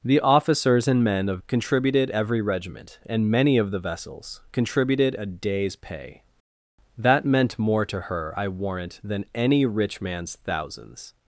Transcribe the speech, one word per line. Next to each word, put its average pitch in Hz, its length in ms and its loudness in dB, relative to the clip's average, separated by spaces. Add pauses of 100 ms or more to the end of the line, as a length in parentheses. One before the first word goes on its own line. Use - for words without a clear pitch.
"The 135 160 4
officers 135 680 4
and 127 160 4
men 98 260 2
of 92 160 -4
contributed 131 640 0
every 107 320 0
regiment 92 640 -6
and 110 240 0
many 131 260 4
of 104 140 2
the 98 80 -4
vessels 85 600 -10 (100)
contributed 131 640 0
a 104 120 -8
day's 98 480 -2
pay." 73 480 -14 (720)
That 123 260 4
meant 131 360 2
more 107 260 2
to 95 160 -6
her, 82 340 -6
I 101 140 -4
warrant, 92 540 -6
than 101 320 -4
any 131 320 4
rich 104 340 -2
man's 87 360 -6
thousands. 71 760 -8 (180)